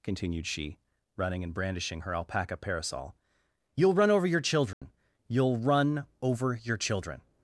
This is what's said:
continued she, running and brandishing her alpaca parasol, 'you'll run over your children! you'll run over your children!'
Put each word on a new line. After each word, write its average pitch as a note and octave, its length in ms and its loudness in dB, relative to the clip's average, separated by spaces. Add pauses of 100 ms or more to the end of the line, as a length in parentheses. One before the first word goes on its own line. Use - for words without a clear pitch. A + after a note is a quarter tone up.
continued E2+ 420 -4
she, D2+ 320 -6 (380)
running F#2 280 -2
and E2+ 100 -8
brandishing F2+ 480 -4
her F2+ 120 -6
alpaca F2 420 -2
parasol, D#2 580 -6 (640)
'you'll F#3 180 4
run G#3 160 6
over G3 160 4
your E3+ 140 2
children! C#3 500 0 (380)
you'll B2+ 300 2
run C#3+ 480 2 (160)
over B2+ 400 0
your A2+ 140 -2
children!' F2+ 440 -4 (240)